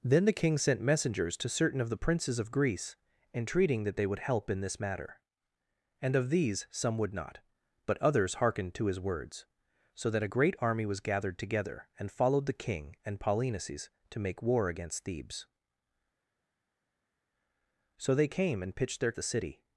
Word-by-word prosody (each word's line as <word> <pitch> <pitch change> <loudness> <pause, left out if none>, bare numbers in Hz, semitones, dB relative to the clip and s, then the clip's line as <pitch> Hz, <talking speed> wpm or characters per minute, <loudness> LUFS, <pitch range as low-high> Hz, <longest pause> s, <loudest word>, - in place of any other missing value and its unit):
Then 145 +8 +6
the 220 - +7
king 165 -4 +3
sent 140 -4 +3
messengers 140 - +2
to 125 - -2
certain 160 +1 +2
of 120 -2 0
the 110 - -2
princes 165 - 0
of 110 0 -3
Greece, 135 -10 +1 0.4
entreating 125 - +2
that 100 -2 -3
they 105 - +2
would 100 0 -2
help 120 -5 -1
in 100 -2 -1
this 95 -1 -4
matter. 95 -2 -6 0.8
And 130 +1 +1
of 130 0 +2
these 160 - +2
some 115 -3 0
would 105 -3 -1
not, 95 - -8 0.5
but - - -1
others 90 - +4
hearkened 105 -7 +1
to 110 - -1
his 95 -1 -1
words, 95 0 -5 0.5
so - - -2
that 110 -1 +1
a - - 0
great 135 - +3
army 115 -2 +1
was 100 -1 -3
gathered 100 -3 -1
together - - -4
and 100 0 -6
followed 135 +5 +3
the 135 - 0
king 90 - -6
and 100 -1 -6
Polynices 105 - -2 0.2
to 110 - -6
make 95 +1 -4
war 115 -5 +3
against 85 -1 -5
Thebes. - - -8 2.5
So 135 -1 +2
they 150 -1 +5
came 170 - 0
and 95 +1 -7
pitched 130 -1 -2
their 115 - +1
the - - -6
city. - - -2
115 Hz, 180 wpm, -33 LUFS, 100-135 Hz, 2.5 s, the